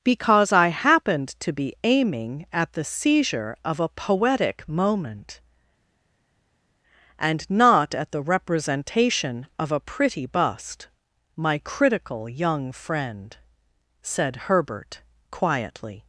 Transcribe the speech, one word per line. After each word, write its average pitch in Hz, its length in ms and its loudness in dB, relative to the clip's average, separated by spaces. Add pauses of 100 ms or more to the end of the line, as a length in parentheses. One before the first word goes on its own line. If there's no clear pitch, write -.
Because 214 480 4
I 175 180 6
happened 170 680 0
to - 140 -6
be 139 300 -6
aiming 160 680 0
at 170 220 -2
the 160 100 -4
seizure 156 800 0
of 156 160 -4
a 165 100 0
poetic 202 760 0
moment, 160 760 -4 (1800)
and 156 320 -2
not 196 460 6
at 143 160 -4
the 151 100 -4
representation 151 1300 -2 (100)
of 151 140 -2
a 147 80 0
pretty - 460 -2
bust, - 600 -2 (500)
my 156 220 0
critical 151 680 0
young 143 420 -2
friend," 123 680 -6 (680)
said 135 440 -4
Herbert 151 560 -2 (300)
quietly. 113 680 -4 (100)